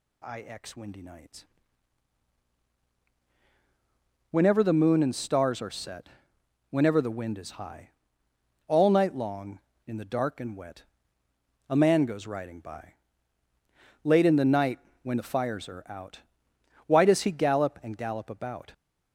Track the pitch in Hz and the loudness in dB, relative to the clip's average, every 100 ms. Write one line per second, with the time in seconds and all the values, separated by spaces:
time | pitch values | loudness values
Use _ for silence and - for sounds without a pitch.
0 | _ _ 127 117 113 113 - - 107 95 | _ _ -14 -14 -14 -16 -16 -14 -14 -14
1 | 90 82 78 - _ _ _ _ _ _ | -16 -18 -20 -20 _ _ _ _ _ _
2 | _ _ _ _ _ _ _ _ _ _ | _ _ _ _ _ _ _ _ _ _
3 | _ _ _ _ _ _ _ _ _ _ | _ _ _ _ _ _ _ _ _ _
4 | _ _ _ 165 185 208 196 160 160 160 | _ _ _ 2 4 4 4 4 4 4
5 | 139 120 - 143 135 120 101 - - 90 | 2 -2 -2 0 0 -4 -10 -12 -14 -14
6 | - _ _ _ _ _ _ 135 156 156 | -18 _ _ _ _ _ _ 0 2 2
7 | 123 113 113 101 87 - 90 - - _ | 0 -6 -8 -8 -12 -14 -14 -14 -20 _
8 | _ _ _ _ _ _ - 156 196 196 | _ _ _ _ _ _ 0 4 6 4
9 | 190 135 110 98 101 101 _ _ - 110 | 2 -4 -8 -8 -12 -16 _ _ -12 -12
10 | 98 120 139 - 120 98 87 - _ _ | -6 -4 -4 -6 -12 -12 -16 -20 _ _
11 | _ _ _ _ _ _ - 139 156 160 | _ _ _ _ _ _ -2 4 6 6
12 | 127 104 104 101 90 85 82 78 85 _ | 2 -4 -10 -10 -10 -14 -16 -16 -18 _
13 | _ _ _ _ _ _ _ _ _ _ | _ _ _ _ _ _ _ _ _ _
14 | 151 160 170 151 135 143 139 120 _ _ | 2 4 6 4 4 2 0 -6 _ _
15 | 131 120 - 131 127 107 - 92 - 98 | -6 -6 -4 -6 -4 -8 -12 -16 -16 -16
16 | 95 - _ _ _ _ _ _ - 156 | -16 -20 _ _ _ _ _ _ 4 6
17 | 190 185 208 147 151 139 147 - 117 107 | 6 4 0 0 0 2 0 -4 -12 -8
18 | 113 110 104 104 123 110 - - _ _ | -8 -8 -10 -12 -12 -12 -18 -20 _ _
19 | _ | _